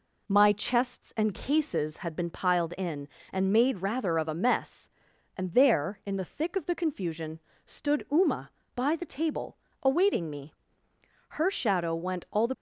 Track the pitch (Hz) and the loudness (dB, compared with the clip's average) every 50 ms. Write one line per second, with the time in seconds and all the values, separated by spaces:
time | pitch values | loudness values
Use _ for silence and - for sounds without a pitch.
0 | _ _ _ _ _ - 196 202 208 208 208 208 - - 254 233 254 - - - | _ _ _ _ _ 2 4 6 6 6 4 2 -2 0 2 0 2 0 -4 -6
1 | - - - - 208 214 208 - - - 294 311 294 - - 160 147 156 151 - | -8 -8 -2 0 0 0 -2 -4 -2 0 2 2 2 2 0 0 0 -2 -4 -6
2 | - 165 156 165 175 170 - - - 180 180 175 170 165 170 - 190 175 151 143 | -6 -6 -2 -2 -4 -4 -4 -2 0 2 2 2 0 -2 -4 -4 -4 -4 -4 -4
3 | 143 - - - - - - 190 190 190 202 226 247 262 240 180 180 196 226 262 | -8 -10 -14 -20 -20 -6 -2 0 0 4 4 4 4 2 0 -2 -4 -2 -2 -2
4 | 220 180 165 165 156 156 156 165 202 254 214 123 156 - - - - - _ _ | -2 0 0 0 0 -2 -2 0 2 2 2 0 -2 -8 -10 -10 -12 -14 _ _
5 | _ _ _ _ _ _ _ - 185 180 165 240 277 269 185 147 143 175 208 _ | _ _ _ _ _ _ _ -6 -6 2 4 6 6 6 4 2 0 -4 -6 _
6 | _ 202 196 196 180 - - - 302 349 - 370 285 - 349 - 349 311 - - | _ -4 -4 -4 -4 -6 -4 -4 -4 -2 -2 -4 -2 -2 -2 0 -2 -2 -2 -2
7 | 190 170 160 160 160 156 160 160 _ _ _ _ _ - - - - 285 294 254 | -4 -4 -2 -4 -6 -6 -8 -10 _ _ _ _ _ -18 -18 -6 0 0 0 0
8 | - _ 285 320 392 302 160 127 139 - _ _ _ _ _ 247 254 285 330 294 | 0 _ 2 2 4 2 0 -2 -6 -12 _ _ _ _ _ -2 0 0 0 -2
9 | - - - - 330 320 214 143 123 - - _ _ _ _ _ - 269 269 320 | -4 -10 -4 -2 -2 -2 -2 -2 -6 -6 -12 _ _ _ _ _ 0 2 2 4
10 | 381 403 320 185 170 160 147 143 139 156 _ _ _ _ _ _ _ _ _ _ | 2 2 2 0 -2 -4 -6 -8 -10 -12 _ _ _ _ _ _ _ _ _ _
11 | _ _ _ _ _ _ - - 311 381 - - - 226 196 180 170 165 165 165 | _ _ _ _ _ _ -4 -2 -2 0 0 0 0 0 0 0 0 -2 -2 -2
12 | 165 180 185 175 - _ - 208 226 226 254 _ | -2 -4 -4 -4 -6 _ 0 0 0 0 0 _